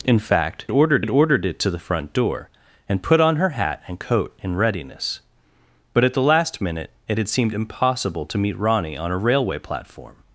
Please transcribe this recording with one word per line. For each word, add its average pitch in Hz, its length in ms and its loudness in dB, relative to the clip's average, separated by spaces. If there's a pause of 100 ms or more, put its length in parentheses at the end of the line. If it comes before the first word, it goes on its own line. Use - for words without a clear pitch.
In 120 160 4
fact 82 520 0
ordered 135 360 2
had 110 100 -4
ordered 135 360 2
it 85 140 -2
to 98 100 0
the 85 100 -4
front 78 340 -4
door, 104 360 -2 (380)
and 98 140 0
put 165 180 4
on 160 180 4
her 180 120 0
hat 95 380 -4
and 90 120 -10
coat - 420 0
in 90 140 -2
readiness. 90 640 -4 (760)
But 120 100 4
at 127 100 2
the 135 80 2
last 156 400 2
minute 82 300 -4 (160)
it 107 100 0
had 104 100 -2
seemed 113 260 0
impossible 107 720 -2
to - 120 -4
meet 98 200 0
Ronnie 98 400 0
on 85 140 -4
a 90 60 0
railway 110 400 0
platform. 60 580 -10 (180)